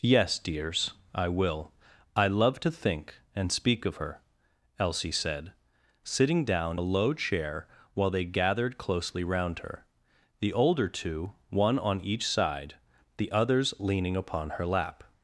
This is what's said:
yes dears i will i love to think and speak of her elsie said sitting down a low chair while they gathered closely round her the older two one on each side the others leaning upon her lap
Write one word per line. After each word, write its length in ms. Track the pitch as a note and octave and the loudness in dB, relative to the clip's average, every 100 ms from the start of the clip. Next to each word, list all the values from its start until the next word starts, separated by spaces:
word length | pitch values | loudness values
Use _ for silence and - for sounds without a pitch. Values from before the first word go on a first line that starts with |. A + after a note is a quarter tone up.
yes 360 | A#2+ B2 F2 - | 6 6 4 -2
dears 540 | - D2+ D#2+ F2 - - _ | -4 -4 -4 -4 -6 -8 _
i 140 | - F2+ | -4 -2
will 440 | F2 F#2 D#2 D2+ _ - - _ | 2 0 0 -10 _ -20 -20 _
i 120 | - G2+ | 2 2
love 320 | G2+ A#2 - | 4 2 2
to 100 | E3+ | -4
think 480 | D#3+ G#2+ D#2 - - _ | 0 -2 -2 -6 -20 _
and 160 | G2+ F#2+ | -4 -2
speak 340 | - B2 A#2 | 0 0 0
of 120 | G2 - | -2 -4
her 240 | D2+ - _ _ _ _ _ - | -8 -10 _ _ _ _ _ -2
elsie 320 | F#2 D#2+ E2 | 0 0 -4
said 420 | - E2+ D2 D#2+ _ _ _ _ _ | -4 -4 -4 -10 _ _ _ _ _
sitting 400 | - - C#3 E3+ | -8 2 4 4
down 360 | B2 F2+ E2 | 2 0 0
a 60 | E2+ | -2
low 320 | F2+ F#2+ A2+ | 0 2 2
chair 540 | D#3 - F#2 D2+ D#2 - - _ | 0 -2 -2 -2 -8 -12 -20 _
while 160 | - G2 | 0 0
they 160 | F#2 | 0
gathered 540 | F2 F#2 F#2 G2+ B2 - | -2 0 2 2 -2 -4
closely 440 | - F2+ - F2+ | -2 -2 -2 -4
round 360 | F2 F#2 F2+ E2+ | -2 0 -2 -4
her 240 | - - _ _ _ _ _ _ | -10 -14 _ _ _ _ _ _
the 140 | G#2 | -2
older 340 | A2+ C#3+ E3 F#2+ | 2 2 2 -2
two 440 | - F2 D#2+ F#2 - _ | -2 -6 -6 -8 -12 _
one 280 | G2 G#2 C3 | 2 2 2
on 220 | G2+ G2 | 0 -2
each 260 | F#2+ A2 - | -2 -4 -2
side 500 | - E2+ C#2+ C#2+ - _ _ _ - | 0 0 -2 -10 -16 _ _ _ -6
the 120 | G#2+ | 0
others 440 | G#2+ A#2 C3 C3+ - | 2 4 2 0 -2
leaning 380 | G2 G2 F2+ F#2 | 0 0 0 -2
upon 340 | - E2 D2+ | -2 -4 -4
her 140 | - F2 | -4 0
lap 380 | F#2 D#2+ - - _ | 0 -2 -8 -20 _